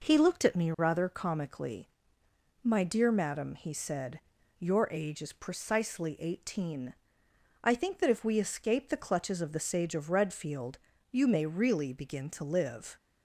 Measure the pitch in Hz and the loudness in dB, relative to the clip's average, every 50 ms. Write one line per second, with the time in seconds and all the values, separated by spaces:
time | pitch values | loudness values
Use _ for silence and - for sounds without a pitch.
0 | - - 311 294 311 349 349 - - 180 - 180 170 165 160 - 165 165 165 175 | 6 6 6 8 8 6 6 4 2 2 4 4 0 0 2 2 2 2 4 2
1 | 185 180 _ - - 175 160 156 147 147 - - 147 135 110 90 - _ _ _ | 0 -2 _ -4 -2 -2 -2 -2 -4 -6 -8 -8 -6 -6 -6 -8 -12 _ _ _
2 | _ _ _ _ _ _ _ _ _ _ _ _ - 240 220 214 220 165 - 220 | _ _ _ _ _ _ _ _ _ _ _ _ 0 2 2 2 2 2 2 2
3 | 233 240 226 202 165 147 143 151 - - 160 - - 165 147 - - - 151 139 | 4 4 4 2 0 0 -2 -4 -6 -6 -8 -8 -8 -8 -8 -8 -6 -6 -6 -6
4 | 131 123 156 - _ _ _ _ _ _ _ _ 175 170 190 214 226 - - 160 | -6 -8 -10 -14 _ _ _ _ _ _ _ _ -2 2 2 2 2 2 -2 -6
5 | 156 151 151 - 156 - - _ - - 180 - - - 214 220 220 - - - | -4 -6 -6 -8 -10 -12 -12 _ -10 -10 -8 -8 -4 0 0 0 0 -2 -6 -6
6 | 165 160 147 - - 165 180 - _ - - 208 180 170 156 135 127 123 - _ | -6 -6 -4 -6 -6 -6 -6 -6 _ -8 -6 -4 -4 -4 -4 -6 -8 -8 -10 _
7 | _ _ _ _ _ _ _ _ _ _ _ _ - 233 247 240 - 381 370 - | _ _ _ _ _ _ _ _ _ _ _ _ 2 2 2 2 0 -4 0 2
8 | - 277 226 - - 220 220 214 196 - - - - 220 226 277 - - 302 - | 4 4 4 2 2 2 2 2 0 0 -4 -4 0 0 0 0 0 -4 -6 -6
9 | - - 190 175 - - 190 175 170 147 151 156 - - - 175 170 165 - 156 | 0 0 0 0 0 -2 -4 -4 -4 -4 -4 -4 -4 -2 -2 -2 -2 0 -2 -4
10 | 147 156 180 196 208 185 - - - 151 147 135 120 123 135 - _ _ _ _ | -2 0 2 2 2 2 -2 -8 -8 -6 -6 -6 -6 -8 -10 -14 _ _ _ _
11 | _ _ - 254 285 247 214 160 156 156 160 180 233 254 226 156 147 131 127 135 | _ _ 0 2 4 4 4 2 2 0 0 2 2 2 2 2 0 -4 -6 -8
12 | 143 - - 135 131 151 - - 160 143 165 185 156 127 113 110 - - - _ | -8 -8 -8 -8 -8 -8 -8 -8 -4 2 2 2 2 2 -4 -10 -14 -14 -18 _
13 | _ _ _ _ | _ _ _ _